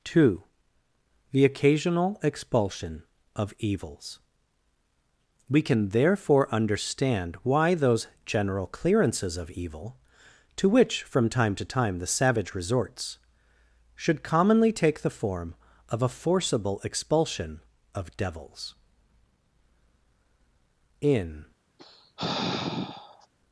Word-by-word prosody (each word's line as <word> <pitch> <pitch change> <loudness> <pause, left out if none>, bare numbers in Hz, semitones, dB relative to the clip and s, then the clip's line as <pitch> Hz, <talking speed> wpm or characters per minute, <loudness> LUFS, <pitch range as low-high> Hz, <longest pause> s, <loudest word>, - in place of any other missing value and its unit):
Two, - - +4 0.9
The 135 +1 +6
Occasional 155 +8 +2
Expulsion 95 - -2 0.3
of 105 -1 -4
Evils 100 -6 -7 1.3
WE 150 +4 +5
can 110 -8 +1
therefore 145 - +3
understand 110 -2 -1
why 155 +7 +3
those 120 -8 +2 0.2
general 100 -4 -2
clearances 115 - +1
of 85 0 -10
evil, 90 +7 -11 0.6
to 195 - +3
which 235 +2 +4
from 120 -5 +1
time 110 -3 +1
to - - -6
time 120 -9 -2
the 90 - -8
savage 115 -7 +1
resorts, 105 +7 -3 0.8
should 165 -5 -1
commonly 220 +7 +5
take 155 -7 +1
the 160 - 0
form 85 -8 -6 0.3
of - - -4
a 130 - +3
forcible 130 - -1
expulsion 150 - -2 0.3
of - - -10
devils. - - -9 2.2
In. 90 - 0
125 Hz, 95 wpm, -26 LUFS, 100-155 Hz, 2.2 s, The